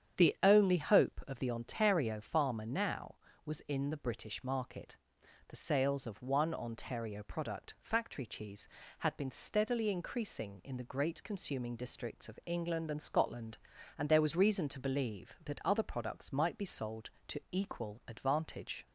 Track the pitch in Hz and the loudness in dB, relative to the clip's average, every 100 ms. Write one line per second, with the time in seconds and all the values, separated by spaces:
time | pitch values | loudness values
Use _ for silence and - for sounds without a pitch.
0 | _ - 160 - 196 208 196 180 - 202 | _ 6 6 8 8 8 8 2 6 6
1 | 135 - - 135 127 117 117 - 214 185 | 6 0 -8 -2 -2 -2 -6 2 2 4
2 | 117 107 - 160 139 113 110 151 196 113 | 0 -2 0 0 2 -2 -2 -2 -2 -4
3 | - - - _ - 151 - 139 139 147 | -8 -16 -20 _ -6 -6 -2 0 0 -2
4 | 123 107 110 - 127 135 120 98 - - | -4 -4 -8 -8 -4 -4 -4 -10 -12 -16
5 | _ _ - - - 127 - 143 135 139 | _ _ -20 -20 -8 -2 2 4 4 2
6 | 117 101 127 135 160 151 120 113 - 120 | 0 -2 0 2 2 -2 -6 -6 -6 -4
7 | 113 104 - - 127 101 - - - 226 | -4 -6 -6 -6 -6 -8 -10 -20 -2 -2
8 | 226 - 120 - 214 202 - - - - | -2 -8 -8 -8 -8 -6 -8 -12 -20 -4
9 | 160 - 135 - - 214 220 240 214 180 | -4 -2 -2 0 2 0 0 0 0 -2
10 | - 240 214 - 104 98 - 127 120 131 | -4 -2 -2 -2 -4 -8 -8 -6 -4 -2
11 | 156 160 - 202 - 135 120 117 123 - | -2 -2 -6 -4 -2 -2 -2 -4 -4 -4
12 | 120 - - - - 170 170 165 160 151 | -4 -4 -8 -8 -4 -4 -2 -2 -2 -4
13 | - - - 123 113 - - - - - | 0 2 2 -2 -8 -10 -18 -20 -18 -6
14 | 151 156 151 165 208 202 147 139 135 135 | 4 6 6 4 4 4 0 -2 0 0
15 | 127 101 - - - 143 - 202 - 120 | 0 -4 -12 -14 -8 -4 0 0 0 -4
16 | 107 - - 135 165 - 202 - 110 113 | -4 -6 -4 0 -2 -2 -4 -2 -4 -6
17 | - _ - 151 _ 185 196 - 107 107 | -12 _ -10 -10 _ -4 -4 -4 -6 -8
18 | - 110 135 151 160 101 - - - | -14 -4 0 0 -2 -8 -10 -12 -12